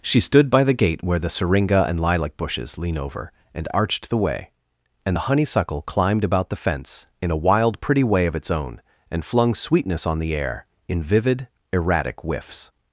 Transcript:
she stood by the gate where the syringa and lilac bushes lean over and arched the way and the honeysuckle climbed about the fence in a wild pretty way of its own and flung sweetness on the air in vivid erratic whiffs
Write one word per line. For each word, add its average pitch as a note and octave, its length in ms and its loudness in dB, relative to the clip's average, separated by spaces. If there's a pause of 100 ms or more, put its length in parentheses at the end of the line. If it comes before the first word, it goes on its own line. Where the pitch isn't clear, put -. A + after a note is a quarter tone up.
she - 180 2
stood C#3 300 6
by C3 140 4
the C3+ 100 2
gate F#2 300 0
where F2 160 2
the E2 100 -2
syringa F#2+ 580 2
and E2+ 120 -2
lilac E2 380 0
bushes C#2+ 400 -6
lean E2 200 -4
over C#2 340 -8 (220)
and D#2+ 200 -8
arched - 360 -2
the A#2+ 80 0
way F2 320 -2 (560)
and F#2+ 120 0
the F#2+ 120 -2
honeysuckle A#2+ 560 0
climbed G2+ 420 0
about F#2 260 0
the G2+ 60 -4
fence - 500 -6 (140)
in F2 100 -2
a D#2+ 60 2
wild G2+ 440 2
pretty C#3 240 2
way F#2+ 220 4
of E2 80 -2
its D#2 160 -6
own C#2 300 -4 (300)
and D#2+ 140 -4
flung A#2+ 300 2
sweetness F#2+ 520 0
on E2 120 0
the D#2+ 160 -2
air C#2 320 -6 (200)
in F2 160 -2
vivid A2+ 460 2 (240)
erratic E2+ 480 0
whiffs - 500 -8 (220)